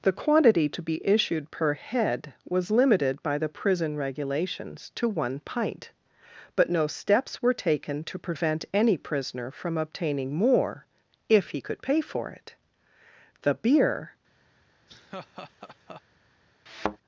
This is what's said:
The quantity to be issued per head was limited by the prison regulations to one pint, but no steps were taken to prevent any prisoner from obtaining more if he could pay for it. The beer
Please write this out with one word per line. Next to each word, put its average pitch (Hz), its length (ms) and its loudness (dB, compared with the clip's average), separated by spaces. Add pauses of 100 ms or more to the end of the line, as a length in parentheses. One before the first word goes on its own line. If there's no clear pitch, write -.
The 190 80 4
quantity 247 580 4
to 156 120 -8
be 160 240 -6
issued 175 460 0
per 151 220 0
head 143 600 -2 (120)
was 180 260 -2
limited 202 500 2
by 147 160 -2
the 151 120 -2
prison 170 460 -2
regulations 143 1000 -4
to - 120 0
one 143 340 -2
pint, - 500 -6 (640)
but - 160 2
no 160 160 2
steps - 560 0
were 240 100 2
taken 151 520 -2
to - 140 -8
prevent 160 540 -2
any 208 220 4
prisoner 131 560 -4
from 165 240 -6
obtaining 147 580 -2
more 160 520 2 (420)
if 208 220 6
he 143 100 -4
could - 220 -8
pay 294 180 2
for 120 300 -4
it. - 240 -18 (880)
The 143 120 2
beer 185 640 2 (3000)